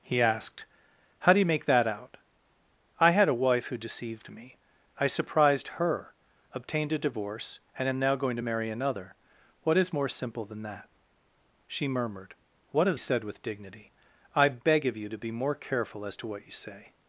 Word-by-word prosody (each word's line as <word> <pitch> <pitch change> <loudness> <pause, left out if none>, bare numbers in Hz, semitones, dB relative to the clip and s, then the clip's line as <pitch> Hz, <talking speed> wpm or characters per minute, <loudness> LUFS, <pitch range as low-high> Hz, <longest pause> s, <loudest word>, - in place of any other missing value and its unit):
He 125 -1 0
asked: 110 -2 +2 0.5
"How 180 - +8
do 195 - +4
you 200 - +5
make 160 -3 +1
that 120 -2 +5
out? 105 -2 -6 0.8
I 165 +1 +9
had 205 +3 +6
a 125 -1 0
wife 125 -2 +3
who 125 - -5
deceived 115 0 -6
me; 125 +3 -17 0.4
I - - +3
surprised 145 -1 +3
her, 170 -2 -1 0.4
obtained 155 0 -3
a 155 - 0
divorce, 110 -7 -4 0.2
and 130 - -1
am 130 0 -1
now 135 +1 +3
going 130 -2 -2
to 120 - -4
marry 115 -1 -2
another. 110 -6 -4 0.5
What 160 +2 +3
is 185 -1 +3
more 140 -2 0
simple 115 -3 -4
than 110 +1 -12
that?" 105 -2 -11 0.8
She 145 - -2
murmured: 110 -7 -5 0.3
"What - - +3
a - - +3
said - - +1
with 105 - -10
dignity: 105 0 -10 0.4
"I 145 0 +6
beg 150 +4 +2
of 120 -4 -1
you 105 -1 -7
to 110 - -8
be 115 +2 -7
more 130 +6 -2
careful 115 -7 -4
as 100 - -4
to 115 - -9
what 105 -2 -9
you - - -23
say." - - -9
120 Hz, 190 wpm, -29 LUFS, 110-140 Hz, 0.8 s, I